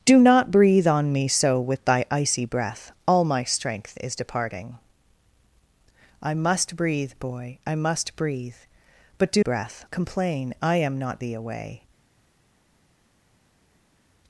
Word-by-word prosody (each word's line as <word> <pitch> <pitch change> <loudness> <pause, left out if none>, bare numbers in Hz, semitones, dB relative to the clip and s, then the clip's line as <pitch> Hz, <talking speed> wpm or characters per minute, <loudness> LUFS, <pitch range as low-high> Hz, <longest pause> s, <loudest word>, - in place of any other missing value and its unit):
"Do 260 0 +10
not 250 0 +7
breathe 195 -2 +6
on 150 -2 +2
me 135 -1 0
so 130 -1 +3
with 130 +1 -4
thy 125 -1 +3
icy 140 -4 0
breath. 120 0 -6 0.2
All 180 0 +5
my 135 -6 -1
strength 110 -3 -4
is 125 -1 -6
departing." 120 -1 -7 1.4
"I 150 +2 -3
must 170 +2 0
breathe, 150 -6 -2
boy; 125 0 -10
I 155 - -3
must 160 +1 -2
breathe. 130 -6 -5 0.6
But 190 -2 +1
do 210 0 +4
breath 210 - -2
complain. 170 - -4
I 165 +2 +2
am 140 -4 -1
not 125 -1 -7
thee 120 -2 -8
away." 115 0 -11
140 Hz, 130 wpm, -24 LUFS, 125-170 Hz, 1.4 s, Do